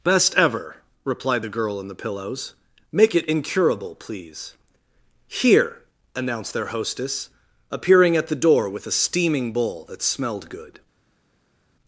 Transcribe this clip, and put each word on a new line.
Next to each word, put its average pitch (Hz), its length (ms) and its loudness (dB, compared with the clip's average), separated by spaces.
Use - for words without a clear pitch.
"Best 180 300 4
ever," 113 440 0
replied 123 380 -2
the 110 80 -8
girl 104 280 -4
in 98 120 -8
the 95 120 -12
pillows. 104 520 -8
"Make 208 260 4
it 165 140 2
incurable 143 680 -2
please." 85 580 -14
"Here," 170 540 2
announced 123 380 -4
their 110 160 -4
hostess, 113 640 -6
appearing 175 460 6
at 156 100 -2
the 156 80 0
door 131 340 4
with 98 180 -8
a 107 100 -2
steaming 147 560 -2
bowl 107 340 -2
that 95 140 -10
smelled 113 480 -4
good. - 320 -16